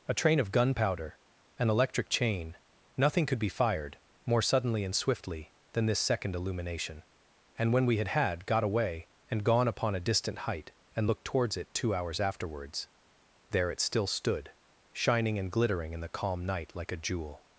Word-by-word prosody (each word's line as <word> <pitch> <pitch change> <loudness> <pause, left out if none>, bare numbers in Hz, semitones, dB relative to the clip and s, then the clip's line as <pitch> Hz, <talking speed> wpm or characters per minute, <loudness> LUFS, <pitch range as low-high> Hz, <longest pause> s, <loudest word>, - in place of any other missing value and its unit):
A - - 0
train 160 -1 +5
of 110 -8 0
gunpowder, 110 - +1 0.4
an 120 -2 +3
electric 125 +4 +2
chain, 90 -9 0 0.4
nothing 150 +4 +4
could 135 -2 +1
be 110 -3 0
fired, 75 -5 -1 0.3
more 120 -1 +3
suddenly 120 -3 +2
and 95 0 -3
swiftly, 90 - -1 0.2
than 115 -1 +1
this 110 -2 +2
second 95 -3 +1
illumination; 85 -3 -5 0.5
and 115 0 +1
when 130 +1 +5
we 120 -2 +4
had 105 -1 0
had 90 0 0
got 110 0 +3
away, 105 -6 0 0.2
and 110 -4 -1
gone 120 +2 +5
upon 110 -2 -1
a 90 -2 -4
distant 110 -6 +2
height, - - -5 0.2
and 110 -2 +1
looked 115 -2 -1
towards 125 -6 +1
it - - -9
two - - +1
hours 85 -2 -2
afterwards, 80 -7 -4 0.6
there 90 -1 +2
it - - -1
still - - +2
stood, - - -1 0.4
shining 115 -3 +2
and 95 -2 -4
glittering 95 -8 +1
in 85 - -7
the 85 - -7
calm 90 -2 -4
night 95 -4 -4
like 85 0 -6
a - - -5
jewel! 80 -4 -5
100 Hz, 180 wpm, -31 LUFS, 85-115 Hz, 0.6 s, train